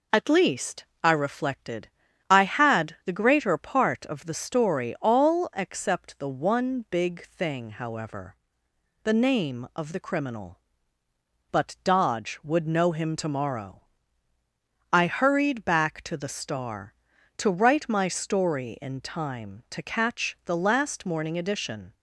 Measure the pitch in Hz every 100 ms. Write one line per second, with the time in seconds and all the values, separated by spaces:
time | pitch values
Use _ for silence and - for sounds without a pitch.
0 | _ 220 - 320 330 123 - - _ _
1 | 165 160 143 - 147 135 - 113 - _
2 | _ _ _ 190 190 - 294 202 156 -
3 | - 175 220 - 214 156 - 269 208 127
4 | - 147 165 151 - 247 220 143 120 -
5 | 214 247 302 339 359 185 208 - - 180
6 | - - 139 131 170 240 254 262 220 175
7 | 180 175 - _ 170 135 113 104 120 113
8 | 110 104 92 _ _ _ _ _ _ _
9 | 220 220 254 254 151 120 127 - 151 175
10 | - 170 139 113 90 87 _ _ _ _
11 | _ _ _ _ _ 165 143 - - 185
12 | 160 113 107 - 151 170 156 160 175 160
13 | 160 156 156 139 143 120 98 - _ _
14 | _ _ _ _ _ _ _ _ _ 175
15 | 175 - 269 277 285 240 185 165 156 -
16 | - 160 147 - - 139 123 104 104 _
17 | _ _ _ - 220 175 233 294 - 208
18 | 190 - - 196 180 143 123 - 131 131
19 | - 170 151 123 107 98 _ - - -
20 | 226 - - - - 170 190 247 294 -
21 | 190 160 156 170 175 208 - 110 92 _